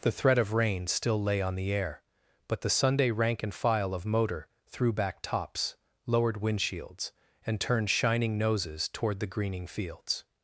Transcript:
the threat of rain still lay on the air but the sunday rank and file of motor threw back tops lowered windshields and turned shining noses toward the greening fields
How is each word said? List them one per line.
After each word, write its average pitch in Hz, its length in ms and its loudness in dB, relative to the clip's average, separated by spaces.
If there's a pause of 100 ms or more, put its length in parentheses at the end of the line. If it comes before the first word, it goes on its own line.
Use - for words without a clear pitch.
the 123 100 4
threat 131 280 4
of 104 140 2
rain 104 340 2
still 110 340 0
lay 101 200 2
on 92 120 0
the 95 180 -2
air 95 300 -2 (460)
but - 140 -2
the 113 100 0
sunday 135 400 2
rank 113 320 0
and 104 100 -4
file 107 400 0
of 90 100 -4
motor 107 440 0 (180)
threw 120 260 0
back 104 300 -2
tops - 540 -4 (300)
lowered 117 300 2
windshields 98 760 -4 (340)
and 110 140 -2
turned 113 300 2
shining 117 480 2
noses 98 500 0
toward 104 320 -4
the 110 60 0
greening 95 400 -4
fields - 580 -6 (200)